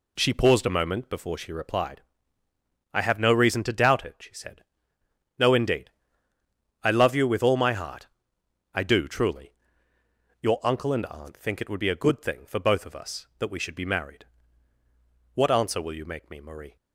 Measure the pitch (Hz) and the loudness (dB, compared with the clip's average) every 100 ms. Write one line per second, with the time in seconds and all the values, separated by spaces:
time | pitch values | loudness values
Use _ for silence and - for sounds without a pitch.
0 | _ - - 120 127 120 107 87 82 92 | _ -4 -2 4 6 6 4 -2 -2 -4
1 | - 95 87 82 - 80 - 98 71 69 | -6 -10 -8 -10 -8 -12 -6 -4 -6 -10
2 | _ _ _ _ _ _ _ _ _ 101 | _ _ _ _ _ _ _ _ _ -2
3 | 104 107 110 117 120 117 110 110 123 135 | -2 2 4 6 4 2 -4 2 2 2
4 | - _ - - - - _ _ _ _ | -2 _ -20 -16 -18 -18 _ _ _ _
5 | _ _ _ - 123 127 107 78 - _ | _ _ _ 4 6 6 2 -2 -6 _
6 | _ _ _ _ _ _ _ _ 110 113 | _ _ _ _ _ _ _ _ 0 4
7 | 123 135 135 110 120 131 123 107 80 64 | 4 4 0 2 2 4 0 -2 -8 -12
8 | - _ _ _ _ _ _ 95 92 107 | -20 _ _ _ _ _ _ -6 2 2
9 | 71 - 113 71 - _ _ _ _ _ | 0 -2 -2 -2 -18 _ _ _ _ _
10 | _ _ _ _ 113 107 117 127 139 131 | _ _ _ _ -2 0 0 -2 -2 -4
11 | - 76 73 - - 98 113 101 98 87 | -6 -12 -18 -10 -8 -6 -8 -4 -4 0
12 | 151 147 - 65 69 107 107 101 - 71 | 0 0 -6 -8 -8 -2 0 0 -2 -16
13 | - - - _ 110 92 - 82 92 92 | -14 -14 -16 _ -8 -6 -8 -8 -4 -4
14 | 71 71 - _ _ _ _ _ _ _ | -6 -18 -20 _ _ _ _ _ _ _
15 | _ _ _ - 135 117 107 95 80 78 | _ _ _ 0 2 2 0 -4 -6 -10
16 | 80 80 _ 76 73 78 73 _ _ | -10 -12 _ -18 -16 -16 -18 _ _